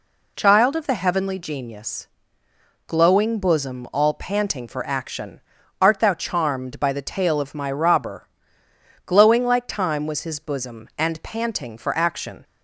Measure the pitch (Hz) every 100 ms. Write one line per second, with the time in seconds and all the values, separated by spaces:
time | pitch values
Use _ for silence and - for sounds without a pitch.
0 | _ _ _ - 202 208 254 311 294 208
1 | 180 185 196 190 170 143 120 104 107 -
2 | - _ _ _ _ _ _ _ - 160
3 | 170 190 214 226 180 156 135 127 123 -
4 | 151 151 - 208 202 139 120 131 135 135
5 | - - 104 92 _ _ _ _ 196 214
6 | 208 175 - 175 156 135 127 120 139 135
7 | 139 - 180 151 139 147 139 143 165 165
8 | 117 98 _ _ _ _ _ _ _ _
9 | - 185 220 233 247 247 - - 180 151
10 | 151 151 170 151 - 139 123 113 110 -
11 | 160 160 - 226 233 - 123 113 - 156
12 | 170 - - 98 - _